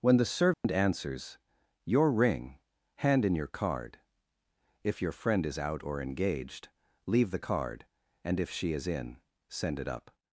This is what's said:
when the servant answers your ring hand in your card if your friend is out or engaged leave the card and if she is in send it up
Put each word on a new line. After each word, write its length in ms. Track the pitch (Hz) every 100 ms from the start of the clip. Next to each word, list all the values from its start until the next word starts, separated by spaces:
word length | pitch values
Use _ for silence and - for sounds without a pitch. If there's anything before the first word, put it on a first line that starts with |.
when 160 | 123 123
the 80 |
servant 460 | 120 - 180 170 -
answers 680 | 92 98 87 73 65 - - _ _ _ _
your 260 | - 120 156
ring 460 | 110 120 69 64 67 _ _ _
hand 280 | - 139 135
in 120 | 101
your 120 | 85 71
card 520 | - 95 65 60 - _ _ _ _ _ _ _ _
if 160 | 104 -
your 120 | 87
friend 340 | - 117 104
is 140 | 78 73
out 240 | 73 78
or 180 | 73 71
engaged 680 | 67 67 98 73 64 - - _ _ _
leave 240 | - 117 107
the 160 | 87
card 420 | - 90 64 57 - _ _ _
and 160 | 85 90
if 100 | 87
she 240 | - 87
is 140 | 78 87
in 320 | 78 60 62 _ _ _
send 320 | - 87 69
it 80 | 65
up 280 | 60 - _ _